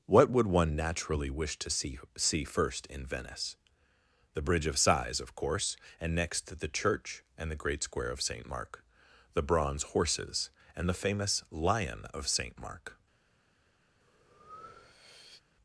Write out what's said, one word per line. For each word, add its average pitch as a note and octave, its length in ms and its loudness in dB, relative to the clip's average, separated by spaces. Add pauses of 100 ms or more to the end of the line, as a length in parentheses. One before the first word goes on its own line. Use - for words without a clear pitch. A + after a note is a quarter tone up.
What A#2 240 10
would A#2 160 6
one E2+ 280 6
naturally D#2 540 -2
wish D2+ 300 -4
to - 100 -8
see - 300 -4 (180)
see - 260 0
first - 440 -2
in C#2 180 -10
Venice? - 520 -8 (760)
The - 80 -4
Bridge D#2 240 2
of D2 120 0
Sighs, B1 420 2
of - 140 -12
course - 420 -2 (240)
and E2 140 -2
next - 460 -2
the F#2 80 -6
Church - 540 -2 (140)
and D#2+ 140 -6
the D2+ 120 -6
Great D2 200 -2
Square - 280 -4
of C#2+ 120 -6
Saint A#1 240 -6
Mark, - 380 -10 (500)
the D#2+ 80 2
Bronze D2 400 2
Horses, - 680 0 (240)
and E2+ 140 0
the F2+ 120 0
famous G2+ 500 0
Lion D#2+ 640 0
of C#2+ 140 -4
Saint - 300 -4
Mark. - 420 -14 (2750)